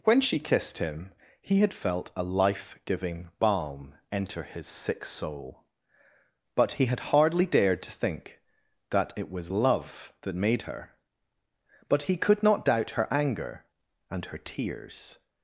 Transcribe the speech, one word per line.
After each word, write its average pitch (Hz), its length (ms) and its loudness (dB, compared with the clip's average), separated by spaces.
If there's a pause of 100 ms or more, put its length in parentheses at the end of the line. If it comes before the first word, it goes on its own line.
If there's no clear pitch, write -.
When 233 160 6
she 170 200 2
kissed - 400 2
him 80 340 -4 (300)
he 196 160 2
had 208 160 2
felt 90 400 -2
a 90 80 -2
life 95 640 0
giving 85 520 -4
balm 73 600 0 (140)
enter 98 300 -2
his 80 240 -10
sick - 400 0
soul, 71 600 -6 (880)
but 120 180 4
he 131 140 2
had 120 240 -2
hardly 160 340 4
dared 101 380 2
to - 80 -10
think - 480 -6 (500)
that 95 260 0
it 92 140 -6
was 87 240 -8
love 110 720 -2
that 90 140 -6
made 107 260 0
her. - 340 -12 (920)
But 143 140 2
he 185 120 0
could 208 260 2
not 214 220 4
doubt 113 280 2
her - 200 -2
anger 98 540 -2 (440)
and 92 160 -4
her - 120 -12
tears. - 800 -6 (260)